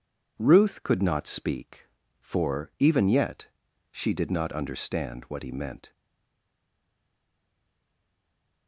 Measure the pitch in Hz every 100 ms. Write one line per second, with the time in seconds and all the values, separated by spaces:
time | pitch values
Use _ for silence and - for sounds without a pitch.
0 | _ _ _ - 113 180 208 - - 98
1 | 92 76 - - - 65 - - _ _
2 | _ _ - 92 78 69 78 _ 143 147
3 | 98 127 107 - - _ _ _ _ -
4 | - 90 78 87 80 76 67 67 - 87
5 | 65 60 - 73 64 65 71 55 - _
6 | _ _ _ _ _ _ _ _ _ _
7 | _ _ _ _ _ _ _ _ _ _
8 | _ _ _ _ _ _